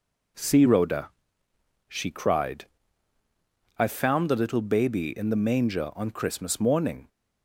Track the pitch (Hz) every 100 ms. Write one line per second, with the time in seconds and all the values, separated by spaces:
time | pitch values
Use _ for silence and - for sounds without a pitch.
0 | _ _ _ - - 143 135 104 85 76
1 | - _ _ _ _ _ _ _ _ -
2 | 92 - - 80 67 69 - _ _ _
3 | _ _ _ _ _ _ _ - 113 -
4 | 131 147 165 120 113 123 104 104 123 107
5 | 78 - 107 110 107 127 117 95 76 85
6 | 107 - 92 - 90 - 107 156 143 65
7 | - _ _ _